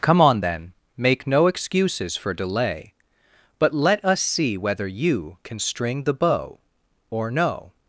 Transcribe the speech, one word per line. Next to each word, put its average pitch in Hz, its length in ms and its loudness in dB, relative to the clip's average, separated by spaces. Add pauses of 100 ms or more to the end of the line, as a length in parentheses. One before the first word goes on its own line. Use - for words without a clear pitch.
Come 175 180 4
on, 131 220 6
then, 87 320 -6 (240)
make 127 320 0
no 143 180 4
excuses 180 680 -2
for - 160 -6
delay, 95 640 -4 (640)
but 151 160 4
let 165 300 2
us 190 180 2
see 127 340 -2
whether 101 320 -2
you 95 560 -2
can 113 160 -12
string 127 440 -4
the 143 100 0
bow 127 460 -2 (500)
or 113 200 -4
no. 135 420 -4 (160)